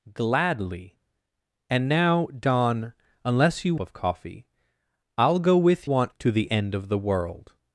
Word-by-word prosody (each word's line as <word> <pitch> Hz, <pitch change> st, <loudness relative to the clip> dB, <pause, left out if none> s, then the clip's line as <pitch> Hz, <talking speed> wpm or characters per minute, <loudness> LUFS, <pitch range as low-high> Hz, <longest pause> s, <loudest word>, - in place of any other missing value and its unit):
"Gladly. 110 Hz, -, -2 dB, 0.7 s
And 125 Hz, +1 st, +1 dB
now, 170 Hz, +3 st, +3 dB
Don, 120 Hz, -3 st, -1 dB, 0.3 s
unless 150 Hz, +8 st, +2 dB
you 175 Hz, -3 st, 0 dB
of -, -, -9 dB
coffee, 90 Hz, -1 st, -7 dB, 0.7 s
I'll 170 Hz, +3 st, +4 dB
go 180 Hz, +1 st, +4 dB
with 175 Hz, -3 st, +3 dB
want 130 Hz, -3 st, 0 dB
to 125 Hz, -, +1 dB
the 110 Hz, -1 st, -1 dB
end 100 Hz, -2 st, -1 dB
of 100 Hz, 0 st, -7 dB
the 105 Hz, -1 st, -1 dB
world." 95 Hz, -4 st, -4 dB
125 Hz, 140 wpm, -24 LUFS, 105-165 Hz, 0.7 s, I'll